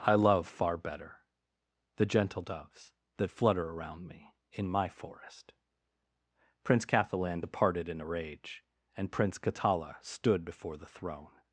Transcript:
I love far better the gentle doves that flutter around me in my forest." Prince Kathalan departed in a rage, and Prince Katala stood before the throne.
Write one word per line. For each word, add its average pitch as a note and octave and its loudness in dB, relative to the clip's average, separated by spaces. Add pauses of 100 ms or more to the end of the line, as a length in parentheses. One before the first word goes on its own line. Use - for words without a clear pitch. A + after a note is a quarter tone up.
I G#2+ 6
love G#2 6
far E2+ -2
better D#2 -12 (720)
the G#2+ 4
gentle G2+ 2
doves - -12 (240)
that G2 -2
flutter F#2 2
around E2 -12
me - -20 (200)
in G2 -4
my F#2+ 2
forest." - -16 (1080)
Prince A#2+ 4
Kathalan F#2 0
departed E2+ 0
in D#2+ -6
a D#2 -10
rage, D#2+ -8 (340)
and F#2+ -4
Prince G2+ 0
Katala F2 0
stood F#2+ 2
before E2 -10
the - -16
throne. D#2 -12 (180)